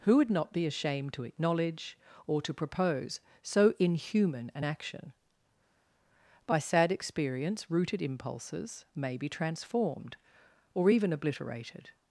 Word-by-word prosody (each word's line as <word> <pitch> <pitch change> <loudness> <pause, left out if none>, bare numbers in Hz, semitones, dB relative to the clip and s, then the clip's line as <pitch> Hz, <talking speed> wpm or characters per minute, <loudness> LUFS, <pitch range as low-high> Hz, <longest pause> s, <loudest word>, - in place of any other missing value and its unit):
Who 215 +5 +7
would 295 -6 +6
not 165 -6 +1
be 170 -1 0
ashamed 140 -2 -2
to 130 - -6
acknowledge 165 +4 -1 0.3
or 150 0 0
to 160 +1 -4
propose 160 -2 -1 0.2
so 205 +1 +6
inhuman 170 - +2
an 145 +1 -3
action? 150 +1 -6 1.3
By 165 - +4
sad 170 +3 +4
experience 160 +3 -2
rooted 175 +4 +1
impulses 135 - -7
may 135 -4 -3
be 145 +3 -5
transformed 165 +10 -3 0.6
or 185 +1 +5
even 210 -4 +6
obliterated. 130 -6 -5
160 Hz, 125 wpm, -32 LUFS, 140-185 Hz, 1.3 s, Who